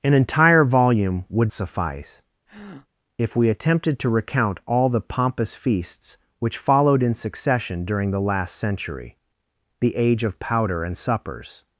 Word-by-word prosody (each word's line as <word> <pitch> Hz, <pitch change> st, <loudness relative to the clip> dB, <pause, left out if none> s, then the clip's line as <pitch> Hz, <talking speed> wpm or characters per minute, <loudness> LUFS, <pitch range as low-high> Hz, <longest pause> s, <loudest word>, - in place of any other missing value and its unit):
An 140 Hz, 0 st, +4 dB
entire 155 Hz, +5 st, +6 dB
volume 115 Hz, -8 st, +2 dB
would 110 Hz, +1 st, 0 dB
suffice, 85 Hz, -7 st, -6 dB, 0.9 s
if 115 Hz, -2 st, -4 dB
we 120 Hz, -1 st, +4 dB
attempted 160 Hz, +4 st, 0 dB
to 125 Hz, -, -1 dB
recount 115 Hz, -3 st, 0 dB
all 125 Hz, +2 st, +2 dB
the 120 Hz, -3 st, 0 dB
pompous 125 Hz, 0 st, -3 dB
feasts 95 Hz, -9 st, -4 dB, 0.2 s
which 115 Hz, -1 st, -3 dB
followed 140 Hz, -1 st, +4 dB
in 120 Hz, -1 st, +1 dB
succession 110 Hz, -, -2 dB
during 100 Hz, +1 st, -2 dB
the 100 Hz, 0 st, -2 dB
last 100 Hz, -3 st, -2 dB
century, 70 Hz, -, -6 dB, 0.6 s
"the 120 Hz, -, +1 dB
age 120 Hz, -1 st, +1 dB
of 105 Hz, -5 st, -4 dB
powder 110 Hz, -8 st, -2 dB
and 85 Hz, +1 st, -6 dB
suppers." -, -, -5 dB
115 Hz, 140 wpm, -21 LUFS, 100-125 Hz, 0.9 s, entire